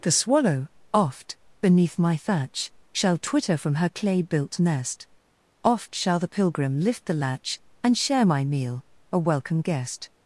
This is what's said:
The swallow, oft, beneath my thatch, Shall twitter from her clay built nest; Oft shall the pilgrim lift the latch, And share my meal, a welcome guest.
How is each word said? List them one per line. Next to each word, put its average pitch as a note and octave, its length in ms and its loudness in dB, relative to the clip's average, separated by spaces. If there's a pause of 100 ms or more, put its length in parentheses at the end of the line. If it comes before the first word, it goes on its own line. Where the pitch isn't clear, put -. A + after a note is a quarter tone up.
The - 80 0
swallow, F#3 580 2 (280)
oft, F3 420 -2 (240)
beneath F3+ 380 4
my E3+ 180 2
thatch, D#3 560 -4 (220)
Shall F3+ 260 0
twitter A#3 380 0
from D3 200 -2
her E3+ 120 0
clay F#3 340 0
built D3+ 380 -4
nest; D#3 480 -2 (560)
Oft A#3 280 0
shall F3 280 0
the F3 80 -2
pilgrim D3 520 0
lift A#3 260 -2
the F3 80 -2
latch, C3+ 440 -4 (240)
And A#3+ 160 2
share C4 260 2
my C#3+ 200 2
meal, C3 400 -4 (260)
a F#3 80 0
welcome D#3+ 420 0
guest. C#3+ 520 -4 (160)